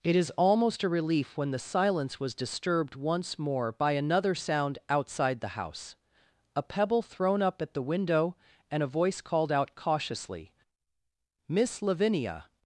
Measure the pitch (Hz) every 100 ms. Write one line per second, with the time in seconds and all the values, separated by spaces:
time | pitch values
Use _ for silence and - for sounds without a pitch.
0 | 165 175 165 - 185 220 233 - 190 170
1 | 156 160 127 - 143 127 - 190 202 175
2 | 135 - 135 - 127 - 185 170 147 135
3 | 147 175 180 - 147 135 117 - 147 143
4 | 147 175 190 175 - 151 143 139 - 143
5 | 135 - 135 123 104 110 85 - - -
6 | _ _ _ _ _ - - - 208 233
7 | - - 185 202 190 - 156 143 131 175
8 | 180 160 170 - _ _ _ 151 143 151
9 | 180 - - 165 156 143 139 - - 156
10 | - 113 - 90 80 _ _ _ _ _
11 | _ _ _ _ - 175 240 - 202 175
12 | 214 185 110 80 - _